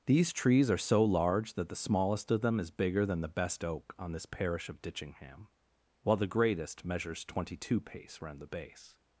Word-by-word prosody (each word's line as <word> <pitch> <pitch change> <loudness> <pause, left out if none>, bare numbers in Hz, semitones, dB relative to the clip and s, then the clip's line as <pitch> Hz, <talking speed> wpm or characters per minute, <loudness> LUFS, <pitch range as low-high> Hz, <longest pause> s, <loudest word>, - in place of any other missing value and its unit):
These 160 +6 +5
trees 130 -1 +5
are - - +3
so 110 -1 +4
large 100 +2 +2
that 90 -5 -4
the - - -9
smallest 100 +3 0
of 110 -2 +3
them 115 -2 +2
is 80 -5 -6
bigger 95 +3 +1
than 95 -4 -2
the 80 - -4
best 90 +2 -3
oak 80 -3 -6
on 90 -2 -8
this 80 - -7
parish 85 -4 -4
of - - -13
Ditchingham, 75 -2 -11 0.5
while 110 +1 +4
the 105 - 0
greatest 100 -5 0
measures 90 -2 -5
twenty - - -6
two - - -1
pace - - -15
round 75 -3 -11
the 75 - -13
base. - - -12
95 Hz, 200 wpm, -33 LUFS, 85-110 Hz, 0.5 s, These